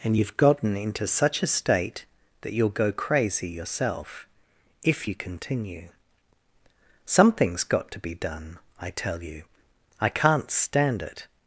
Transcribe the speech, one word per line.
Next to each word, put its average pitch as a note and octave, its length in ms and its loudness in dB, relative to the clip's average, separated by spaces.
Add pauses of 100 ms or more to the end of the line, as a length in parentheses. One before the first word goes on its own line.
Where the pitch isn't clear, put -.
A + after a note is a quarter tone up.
And A2 140 2
you've G#2+ 220 0
gotten C#3+ 380 4
into G#2 320 -4
such - 340 0
a D3+ 60 0
state - 580 0 (360)
that G2+ 120 -8
you'll A2 160 2
go G#2 220 0
crazy A2+ 560 0
yourself, - 800 -6 (560)
if D3+ 260 0
you G2 80 -4
continue. F2+ 720 -8 (1160)
Something's F3+ 580 4
got - 280 0
to - 80 -12
be E2+ 140 -8
done, D#2+ 460 -8 (200)
I F2+ 120 -8
tell E2+ 320 -6
you. D2+ 200 -12 (560)
I G#2+ 100 2
can't - 420 2
stand C#3 500 0
it!" - 260 -12 (200)